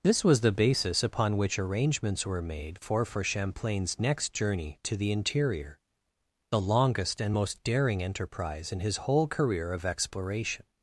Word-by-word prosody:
This 210 +5 +5
was 150 - +7
the 115 -1 +5
basis 105 -2 +3
upon 110 -3 +1
which 100 -1 0
arrangements 105 +1 0
were 95 -2 -3
made 80 +2 -9
for 110 +2 0
for 100 -2 -5
Champlain's 100 -1 -2
next 145 +7 0
journey 85 -8 -2
to 110 - -3
the 105 +1 0
interior, 105 - -1 0.7
the 110 - +2
longest 110 -1 +2
and 105 -1 0
most 100 -2 -2
daring 120 -5 +2
enterprise 90 -4 -6
in 95 - -5
his 100 +2 -1
whole 150 +4 +3
career 100 - -1
of 90 0 -5
exploration. 95 +3 -3
105 Hz, 160 wpm, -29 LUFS, 95-115 Hz, 0.7 s, was